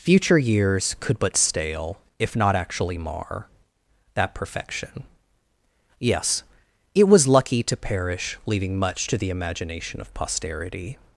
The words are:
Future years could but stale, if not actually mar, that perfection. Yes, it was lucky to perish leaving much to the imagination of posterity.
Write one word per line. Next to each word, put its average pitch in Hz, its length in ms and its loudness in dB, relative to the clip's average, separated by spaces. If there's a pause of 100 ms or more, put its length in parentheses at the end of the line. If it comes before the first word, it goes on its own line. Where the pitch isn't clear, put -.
Future 180 380 6
years 104 600 2
could - 200 -2
but - 180 0
stale, 80 600 -2 (180)
if - 180 -2
not 101 200 4
actually 90 420 -4
mar, 82 540 -8 (640)
that 95 180 0
perfection. - 680 -10 (960)
Yes, - 460 -2 (500)
it 190 140 6
was 175 180 8
lucky 131 360 4
to - 120 -2
perish 90 720 -4
leaving 95 320 -2
much 92 320 -2
to 110 100 0
the 95 120 -2
imagination 85 680 -6
of - 140 -14
posterity. 90 840 -8 (180)